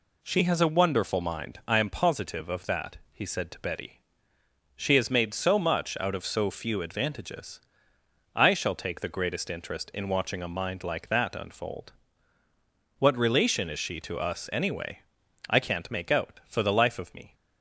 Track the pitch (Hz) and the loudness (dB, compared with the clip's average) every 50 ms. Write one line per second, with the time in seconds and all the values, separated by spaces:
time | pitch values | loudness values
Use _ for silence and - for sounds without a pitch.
0 | _ _ _ _ _ - - 180 175 175 175 160 170 160 156 170 180 170 139 120 | _ _ _ _ _ -2 2 2 4 4 4 4 4 4 6 4 4 6 4 2
1 | 98 - - 90 87 85 82 78 - - - - - - 110 110 107 101 - - | 2 2 0 0 0 0 -2 -2 -6 -8 -10 -14 -2 2 4 4 4 2 2 4
2 | - 175 147 - 95 - - 82 78 82 90 87 - - 92 82 76 - - - | 4 4 4 2 -4 -4 -6 -8 -4 -4 -4 -4 -2 -2 -4 -2 -4 -8 -14 -18
3 | - _ _ - 107 - - 92 87 87 - - - 90 82 82 - - - _ | -20 _ _ -8 -8 -4 -4 -4 -6 -6 -8 -8 -6 -6 -6 -6 -8 -14 -18 _
4 | _ _ _ _ _ _ _ _ _ _ _ _ _ _ _ - - - 143 135 | _ _ _ _ _ _ _ _ _ _ _ _ _ _ _ -8 2 4 6 6
5 | 113 - 127 123 113 107 - - - 170 202 208 170 165 139 90 - - - - | 6 4 2 2 2 2 -2 0 2 4 4 4 4 2 2 2 -2 -4 -6 -4
6 | - 98 95 92 - - - 110 107 98 - - - 113 110 98 85 82 - 104 | -2 -2 -2 -4 -4 -2 -2 0 0 0 -2 -4 -4 -4 -2 -2 -4 -4 -4 -4
7 | 120 151 147 - 98 - - - - - - - _ _ _ _ _ _ _ _ | -4 -4 -4 -8 -10 -10 -12 -12 -12 -16 -18 -18 _ _ _ _ _ _ _ _
8 | _ _ _ _ _ _ _ - 127 170 196 - - 110 92 - - 95 85 - | _ _ _ _ _ _ _ 4 4 4 4 2 0 -2 -2 -2 -4 -6 -6 -4
9 | - 87 - 95 90 87 87 85 - - 87 85 - - 87 80 - - - 101 | -8 -6 -2 -2 -2 -2 -2 -4 -6 -6 -8 -8 -6 -8 -8 -8 -8 -8 -8 -6
10 | 98 98 95 95 92 - - 92 87 87 87 92 95 92 95 92 - 87 82 82 | -2 0 0 0 0 -2 -6 -6 -6 -6 -4 -4 -4 -4 -4 -4 -4 -4 -4 -6
11 | - - 113 120 120 - - - - 82 - - - - - - - - _ _ | -2 0 0 0 0 0 -4 -8 -10 -10 -12 -10 -10 -8 -8 -10 -12 -16 _ _
12 | _ _ _ _ _ _ _ _ _ _ _ _ _ _ _ _ _ _ _ _ | _ _ _ _ _ _ _ _ _ _ _ _ _ _ _ _ _ _ _ _
13 | 135 143 135 120 120 113 117 143 220 240 - - 95 82 76 - - - 85 80 | 4 4 6 6 2 4 4 4 4 4 2 0 -2 -4 -4 -6 -6 -6 -6 -8
14 | - - 87 - 82 87 85 - - - - 117 175 196 127 85 - - - - | -6 -6 -4 -2 -2 -2 -2 -4 -8 -6 -4 -2 -2 -2 -4 -4 -6 -8 -10 -14
15 | _ _ _ _ _ _ _ _ - - - 127 - - 101 85 - - 120 90 | _ _ _ _ _ _ _ _ -4 2 2 2 2 2 -4 -4 -4 -6 -6 -6
16 | - - 147 135 - - - - _ _ - 117 101 101 101 110 117 120 - - | 0 0 0 0 0 -2 -12 -20 _ _ -2 2 2 4 4 4 4 4 2 -4
17 | 87 - - - - - _ _ _ _ _ _ | -10 -10 -12 -18 -20 -20 _ _ _ _ _ _